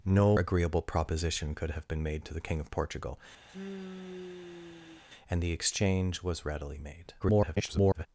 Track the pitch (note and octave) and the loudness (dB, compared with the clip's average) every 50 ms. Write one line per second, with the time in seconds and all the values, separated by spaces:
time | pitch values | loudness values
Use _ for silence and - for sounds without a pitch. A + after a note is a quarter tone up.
0 | _ F#2+ F#2+ G2+ G2+ G#2 G#2 G#2 F2+ - F#2+ F2 F2 E2+ E2 E2+ - - - E2+ | _ 6 6 8 8 8 6 6 4 4 2 2 2 4 2 0 0 2 0 0
1 | D#2 - E2 D#2 E2+ E2 - - D#2+ D2+ D2+ - E2+ D#2 D2+ D#2+ - - D#2+ D#2 | 2 2 0 0 0 0 -2 -2 -4 -4 -4 -4 -4 -4 -4 -6 -6 -4 -4 -2
2 | D#2 D#2 D#2 D#2 - - D2+ D#2 - - E2+ D#2 D2 - - E2 D#2 - - - | -2 -2 -2 -4 -6 -8 -8 -8 -4 -4 -4 -4 -4 -4 -4 -4 -4 -4 -6 -8
3 | - - B1+ - - - - - - - - F#3+ G3 G3 G3 F#3+ F#3+ F#3 F#3 F#3 | -8 -8 -10 -10 -16 -20 -20 -20 -20 -18 -14 -12 -10 -10 -10 -10 -10 -12 -12 -12
4 | F#3 F#3 F#3 F#3 F#3 F3+ F3+ F3+ F3 F3 F3 F3 E3+ - - - - - - - | -12 -12 -12 -12 -12 -12 -12 -14 -14 -14 -14 -14 -16 -16 -16 -18 -18 -20 -20 -20
5 | - - - - - - F#2 E2+ F2 E2+ E2 D#2 - - - - G#2 F#2+ F#2+ F#2 | -20 -20 -20 -20 -6 -4 -2 -2 0 -2 -2 0 -2 -2 0 2 2 4 4 2
6 | F#2 F#2 E2+ - - F2+ E2+ - - D2+ D2+ D2 C#2+ D2 D2+ D2 D2+ D2+ - - | 2 0 -2 -2 -2 -4 -4 -2 -4 -6 -6 -4 -6 -8 -10 -10 -12 -12 -14 -16
7 | F2 - - - - F#2 G#2+ G#2 G#2 - F2+ G2+ - - - - G2 F#2+ F#2+ - | -18 -20 -12 -2 2 4 6 6 4 2 0 -4 -4 -2 2 4 4 4 4 2
8 | F2 _ | -2 _